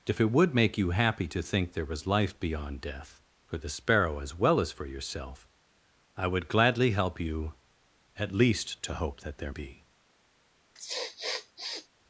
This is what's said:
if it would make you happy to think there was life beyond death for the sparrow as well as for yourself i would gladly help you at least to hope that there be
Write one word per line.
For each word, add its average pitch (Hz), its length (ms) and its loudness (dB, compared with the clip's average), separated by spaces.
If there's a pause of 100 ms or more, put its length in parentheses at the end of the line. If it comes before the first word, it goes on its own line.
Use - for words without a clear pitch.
if 110 120 0
it 110 120 4
would 151 240 6
make 113 220 4
you 92 140 2
happy 104 360 2
to 87 140 -4
think 90 320 0
there 82 120 -2
was 76 220 -6
life 101 320 2
beyond 73 420 -4
death 69 400 -12 (240)
for - 120 -8
the 78 120 -8
sparrow 87 500 2
as 71 160 -8
well 127 240 4
as 85 120 -2
for - 140 -10
yourself 67 640 -10 (720)
i 92 100 0
would 90 200 0
gladly 117 440 4
help 95 280 0
you 80 340 -4 (640)
at 101 140 -4
least 110 520 2
to - 120 -6
hope 76 260 -4
that 71 160 -10
there 71 160 -8
be 69 360 -12 (2250)